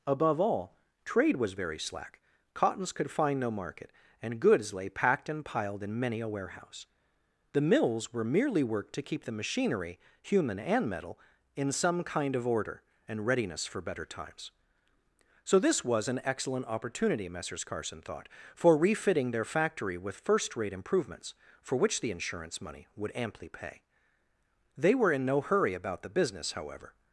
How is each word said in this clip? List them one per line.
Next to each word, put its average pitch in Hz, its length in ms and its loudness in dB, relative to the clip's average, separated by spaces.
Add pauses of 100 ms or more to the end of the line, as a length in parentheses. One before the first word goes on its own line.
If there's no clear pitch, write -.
Above 147 320 4
all, 156 360 0 (300)
trade 254 320 4
was 107 160 0
very 87 240 -4
slack; - 420 -10 (360)
cottons 190 360 2
could 143 200 -4
find 143 280 2
no 123 120 0
market, 92 400 -8 (300)
and 117 180 -6
goods 117 340 6
lay 95 160 -6
packed - 400 2
and 156 160 -6
piled 101 380 -4
in 104 160 -2
many 117 200 0
a 117 80 -4
warehouse. - 600 -8 (680)
The 143 80 4
mills 147 500 4
were 117 120 -2
merely 180 400 4
worked 110 300 -2
to 139 100 -4
keep - 220 -6
the 123 60 -4
machinery, 107 680 -2 (240)
human 143 340 2
and 170 320 0
metal, 85 300 -6 (360)
in 139 160 0
some 175 320 2
kind 139 320 0
of 123 120 0
order 101 340 0 (280)
and 107 180 -4
readiness 113 380 0
for - 160 -8
better 85 240 -8
times. - 460 -14 (920)
So - 160 6
this 285 240 2
was 110 240 2
an 127 160 -2
excellent 131 440 -4
opportunity, 117 600 -2
Messrs 87 380 -8
Carson 80 380 -8
thought, - 260 -10 (260)
for 170 220 8
refitting 165 540 2
their 113 140 -2
factory 143 520 -2
with 95 240 -8
first - 340 0
rate 104 180 -4
improvements, 95 600 -4 (280)
for - 140 -2
which 196 260 2
the 117 100 -4
insurance 85 500 -8
money 76 340 -12
would 104 200 -4
amply 110 340 -6
pay. - 320 -14 (960)
They 175 180 4
were 226 160 4
in 135 140 0
no 139 160 2
hurry 135 320 2
about 90 300 -6
the 98 60 -10
business, 107 440 -2
however. 73 400 -10 (200)